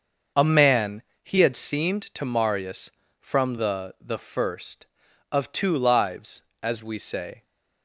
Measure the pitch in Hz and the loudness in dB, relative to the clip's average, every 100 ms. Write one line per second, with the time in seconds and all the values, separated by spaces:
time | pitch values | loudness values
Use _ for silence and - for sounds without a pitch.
0 | _ _ _ 143 156 156 143 123 104 104 | _ _ _ 2 4 6 6 4 0 -6
1 | _ _ - 190 156 127 - 147 165 202 | _ _ -4 4 4 4 -2 0 -2 -4
2 | - - 135 120 110 101 92 - - _ | -8 -8 -4 0 0 -2 -6 -8 -12 _
3 | _ _ - 139 131 120 107 95 95 - | _ _ -2 0 0 -2 -2 -2 -8 -14
4 | 113 113 - - 104 87 - - - _ | -10 -10 -6 -4 -4 -4 -12 -14 -20 _
5 | _ _ _ 143 131 - 196 151 123 120 | _ _ _ -2 -2 -2 0 2 4 4
6 | 101 92 107 - _ _ 113 117 110 107 | 2 -6 -12 -14 _ _ -6 -4 -6 -6
7 | - 98 90 107 _ _ _ _ | -4 -6 -8 -12 _ _ _ _